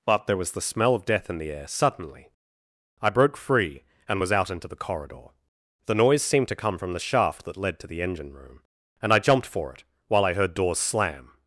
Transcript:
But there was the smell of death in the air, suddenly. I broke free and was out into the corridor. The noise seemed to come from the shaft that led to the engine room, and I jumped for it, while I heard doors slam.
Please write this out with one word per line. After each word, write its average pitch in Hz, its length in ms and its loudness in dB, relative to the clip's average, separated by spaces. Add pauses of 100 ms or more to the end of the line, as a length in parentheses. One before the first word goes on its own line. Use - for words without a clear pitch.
But 107 220 2
there 101 100 0
was 90 140 -4
the 92 100 -8
smell 120 340 0
of 98 100 -8
death 107 240 -2
in 87 80 -6
the 78 140 -8
air, 71 160 -10
suddenly. 87 640 -4 (720)
I 107 80 2
broke 131 260 4
free 92 460 -2 (260)
and 98 140 -2
was 95 120 0
out 95 180 2
into 90 180 -8
the - 80 -12
corridor. 71 520 -8 (580)
The 110 80 0
noise 131 280 4
seemed 135 260 2
to 98 80 -6
come 101 220 -2
from 90 160 -6
the 85 60 -4
shaft 104 460 0
that 85 100 -12
led 95 240 -6
to - 80 -18
the 82 140 -6
engine 80 300 -6
room, 67 280 -20 (420)
and 107 100 2
I 107 60 8
jumped 131 280 4
for 73 280 -6
it, - 100 -20 (240)
while 101 160 4
I 90 100 2
heard 95 200 0
doors 90 240 2
slam. 76 540 -2 (140)